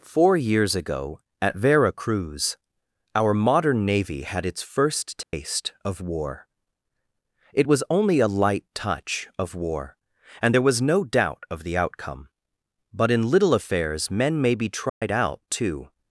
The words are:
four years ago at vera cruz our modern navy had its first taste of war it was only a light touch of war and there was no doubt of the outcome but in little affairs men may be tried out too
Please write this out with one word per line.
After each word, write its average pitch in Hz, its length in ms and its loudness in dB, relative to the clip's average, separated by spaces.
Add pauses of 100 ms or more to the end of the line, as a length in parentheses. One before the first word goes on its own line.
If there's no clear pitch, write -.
four 180 340 4
years 107 400 2
ago 73 440 -4 (220)
at 98 140 0
vera 123 360 4
cruz 85 640 -4 (560)
our 107 200 2
modern 123 520 2
navy 98 360 0
had 90 240 -6
its - 180 -4
first - 540 -2
taste - 560 -8 (100)
of 98 160 -6
war 80 480 -6 (1040)
it 147 160 2
was 143 240 4
only 185 300 2
a 110 80 4
light 101 440 0
touch - 640 -6
of 92 200 -6
war 80 420 -6 (420)
and 117 160 2
there 127 80 4
was 127 200 2
no 160 240 2
doubt 110 440 -2
of 82 140 -10
the 85 140 -4
outcome 69 520 -6 (640)
but 113 160 0
in 117 220 2
little 180 240 4
affairs 80 560 -2
men 143 300 0
may 123 140 2
be 110 140 -4
tried - 420 -6
out 104 380 -2
too 80 400 -4 (220)